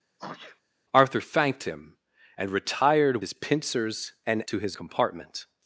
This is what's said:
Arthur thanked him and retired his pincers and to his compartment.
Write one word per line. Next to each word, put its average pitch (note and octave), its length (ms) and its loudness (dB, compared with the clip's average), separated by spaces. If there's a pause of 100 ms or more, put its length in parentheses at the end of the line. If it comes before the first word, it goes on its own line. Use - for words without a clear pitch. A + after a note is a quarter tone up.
(920)
Arthur C3 260 6
thanked C#3+ 440 0
him D2+ 320 -10 (400)
and G2 140 -4
retired C3+ 720 2
his F#2+ 140 -8
pincers A#2+ 760 -2 (140)
and A2 220 0
to G#2 140 -4
his G2 180 -6
compartment. - 760 -4 (180)